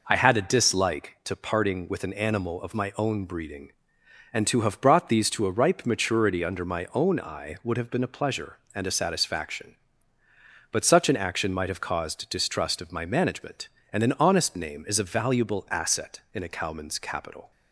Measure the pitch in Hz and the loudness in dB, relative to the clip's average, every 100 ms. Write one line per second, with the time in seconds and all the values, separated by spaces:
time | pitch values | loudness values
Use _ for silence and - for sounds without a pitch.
0 | - 101 127 117 92 123 - 95 92 73 | 2 6 6 6 2 2 4 2 2 0
1 | - _ - 95 - 110 101 92 87 95 | -8 _ -8 -8 0 0 2 -2 -4 -6
2 | 95 98 110 107 98 87 - 110 101 - | -6 -2 0 0 -2 -6 -6 -4 -4 -2
3 | 110 107 92 87 78 71 71 _ _ _ | -2 -2 -4 -8 -8 -12 -16 _ _ _
4 | _ - - 117 107 123 107 - 131 165 | _ -20 -6 -2 2 2 2 4 6 6
5 | - 113 104 - 98 95 147 190 123 107 | 6 2 2 0 -2 2 2 2 -2 -2
6 | - 113 107 90 85 92 87 87 - 120 | 0 2 2 2 -2 -4 -4 -4 -4 0
7 | 180 165 80 73 73 90 117 117 117 123 | 0 0 -4 -12 -12 -8 -4 -2 -2 -4
8 | 127 - 143 117 73 - _ 101 92 - | -4 -2 -4 -4 -10 -16 _ -6 -4 -2
9 | 85 80 - 82 78 - - _ _ _ | -2 -2 -4 -4 -6 -12 -14 _ _ _
10 | _ _ _ _ - - _ 113 - 175 | _ _ _ _ -20 -20 _ 0 6 6
11 | - 123 95 - 101 92 92 95 - 85 | 6 0 0 -2 -2 -2 -2 -4 -4 -4
12 | 80 - - 92 - - 82 - 85 85 | -4 -8 -8 -4 -2 -2 -2 -4 -6 -8
13 | 85 127 151 92 - - - _ _ 104 | -2 0 0 -4 -14 -16 -20 _ _ 0
14 | 117 - 160 190 - 90 80 73 78 104 | 0 4 6 6 2 -4 -8 -8 -4 -2
15 | 95 113 120 127 107 101 - 85 80 - | 0 0 2 2 0 -2 -2 -4 0 -2
16 | 76 - _ 104 87 - 82 80 78 - | -4 -16 _ -8 -8 -6 -8 -8 -8 -8
17 | - 73 - - - _ _ | -6 -8 -8 -18 -20 _ _